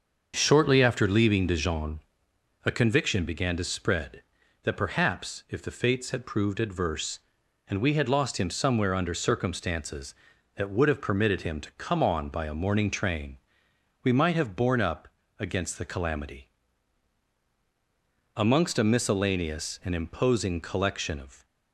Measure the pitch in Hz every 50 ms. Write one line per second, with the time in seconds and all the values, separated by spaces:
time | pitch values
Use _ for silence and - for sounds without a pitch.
0 | _ _ _ _ _ _ - - - - 147 151 156 143 135 131 127 123 117 -
1 | 110 95 98 113 117 107 104 95 92 85 90 80 76 92 82 78 76 78 78 78
2 | _ _ _ _ _ _ _ _ _ _ _ _ _ 120 - - 120 110 101 151
3 | - - - 98 85 87 82 76 90 90 87 85 90 - - - _ - 98 82
4 | 73 - - - _ _ _ _ _ _ _ _ _ 110 101 - 107 - - 165
5 | 175 135 90 82 - - - - _ _ 110 - - - - - - 123 127 127
6 | 127 - - 123 - - - 110 101 101 98 - 113 104 92 92 90 82 80 82
7 | - - - - _ _ _ _ _ _ _ _ _ - 101 95 117 147 147 156
8 | 143 117 135 143 139 120 - - 98 87 - - - 139 123 110 104 95 92 92
9 | 90 85 85 - - - 120 - - 95 85 - - 92 85 82 78 - 78 69
10 | 67 - - _ _ - _ _ _ _ _ - 101 98 98 104 147 147 139 -
11 | - - 104 98 110 107 98 85 - 90 80 76 - - _ - - - 175 165
12 | 139 104 85 80 73 71 - 82 80 76 76 78 90 98 104 107 104 98 - -
13 | - 95 85 78 71 69 67 - _ _ _ _ _ _ _ _ _ _ _ _
14 | _ 131 120 131 156 175 165 165 151 110 92 - 120 123 127 120 104 87 78 -
15 | - - _ _ _ _ _ _ 107 85 - 95 90 - - - 90 - - 92
16 | 87 82 78 73 71 69 - 67 - _ _ _ _ _ _ _ _ _ _ _
17 | _ _ _ _ _ _ _ _ _ _ _ _ _ _ _ _ _ _ _ _
18 | _ _ _ _ _ _ _ - 104 110 131 156 175 - - - 110 107 117 120
19 | - - 107 95 101 98 95 90 85 78 78 78 - - - - - 92 87 82
20 | 82 78 - - 127 127 123 104 95 95 87 82 - - - 95 95 98 - -
21 | - - 82 71 69 - - - _ _ _ _ _ _